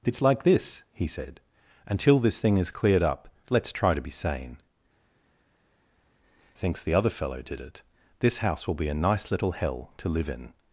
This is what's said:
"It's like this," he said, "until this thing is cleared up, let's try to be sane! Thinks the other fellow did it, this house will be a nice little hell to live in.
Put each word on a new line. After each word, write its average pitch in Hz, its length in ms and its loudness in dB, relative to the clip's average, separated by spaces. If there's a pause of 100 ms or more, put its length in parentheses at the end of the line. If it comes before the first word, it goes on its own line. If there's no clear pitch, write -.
"It's - 180 -2
like 135 200 4
this," - 420 2 (100)
he - 120 -2
said, 69 360 -8 (440)
"until 104 340 4
this 113 200 2
thing 104 180 4
is 92 140 0
cleared 98 320 4
up, 71 260 -2 (200)
let's - 240 0
try 90 220 2
to 67 80 -4
be 71 80 -10
sane! 65 480 -6 (1900)
Thinks - 300 -4
the 80 100 -2
other 104 160 4
fellow 65 320 -6
did - 180 -10
it, - 220 -16 (380)
this 120 200 2
house 87 280 -2
will 87 80 -2
be 76 140 -2
a 73 60 -2
nice 92 360 0
little 95 220 -2
hell 64 440 -6
to - 120 -6
live 80 200 -2
in. 62 240 -12 (200)